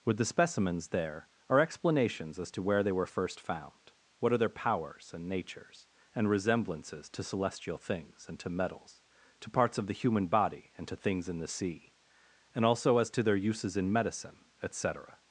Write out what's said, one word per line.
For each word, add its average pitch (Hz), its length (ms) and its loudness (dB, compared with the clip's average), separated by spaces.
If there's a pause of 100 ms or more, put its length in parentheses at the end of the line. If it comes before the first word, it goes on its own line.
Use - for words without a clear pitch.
With 110 140 2
the 113 80 2
specimens 95 600 0
there 80 420 -4 (180)
are 131 120 6
explanations 127 800 0
as 87 120 -6
to 107 120 -6
where 101 180 4
they 101 100 2
were 92 140 2
first - 340 -4
found, - 520 -10 (260)
what 120 160 2
are 120 40 2
their 110 120 2
powers 80 640 -4
and 85 160 -8
natures, - 580 -8 (280)
and 110 120 0
resemblances 98 840 0
to - 120 -10
celestial 95 560 -4
things - 500 -8
and 82 120 -12
to - 100 -8
metals, - 540 -6 (380)
to - 100 -14
parts 120 260 2
of 107 80 -2
the 101 80 -4
human 110 320 2
body 85 500 2
and 85 120 -10
to - 80 -6
things 90 340 -2
in 85 80 -4
the 80 100 -6
sea, - 460 -6 (640)
and 113 100 4
also 120 320 4
as 113 140 2
to 127 100 0
their 107 140 4
uses 101 420 0
in 95 160 2
medicine, - 520 -2 (180)
et - 100 -6
cetera. - 460 -6 (120)